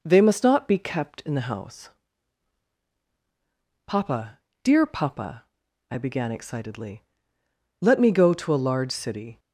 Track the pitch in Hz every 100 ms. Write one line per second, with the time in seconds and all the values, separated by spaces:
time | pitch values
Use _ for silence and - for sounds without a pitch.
0 | 156 185 214 202 254 269 - 196 - 165
1 | 147 - - 143 123 104 - - - _
2 | _ _ _ _ _ _ _ _ _ _
3 | _ _ _ _ _ _ _ _ - 202
4 | 196 123 110 _ _ _ 254 302 302 -
5 | 147 - 98 117 _ _ _ _ _ 123
6 | 131 131 120 113 - 120 110 107 107 104
7 | _ _ _ _ _ _ _ _ 190 254
8 | 240 185 175 170 - 143 131 131 127 -
9 | - 107 113 113 _